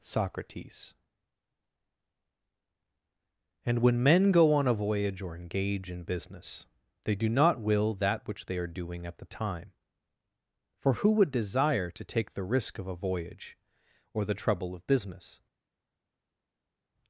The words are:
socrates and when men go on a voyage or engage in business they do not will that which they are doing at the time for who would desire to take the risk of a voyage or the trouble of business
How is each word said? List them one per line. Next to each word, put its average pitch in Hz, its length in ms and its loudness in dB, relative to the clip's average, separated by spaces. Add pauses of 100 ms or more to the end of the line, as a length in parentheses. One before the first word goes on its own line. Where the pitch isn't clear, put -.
socrates - 920 -6 (2750)
and 120 160 0
when 120 220 6
men 180 300 6
go 170 200 6
on 143 160 4
a 123 60 4
voyage 104 480 0
or 87 140 -6
engage 95 560 -4
in 90 120 -6
business 90 640 -8 (380)
they 107 120 0
do 110 140 0
not 131 320 4
will 107 340 2
that 98 320 -2
which - 200 -8
they 92 120 -4
are 87 100 -4
doing 87 380 -8
at 85 120 -10
the - 80 -14
time 92 480 -6 (1040)
for 135 160 2
who 214 180 2
would 202 200 4
desire 113 600 0
to - 140 -12
take - 280 -2
the 98 100 -6
risk 110 340 -2
of 92 100 -8
a 92 80 -4
voyage 90 600 -4 (560)
or 107 100 -2
the 101 160 -2
trouble 92 340 -2
of 87 140 -14
business 101 540 -2 (1700)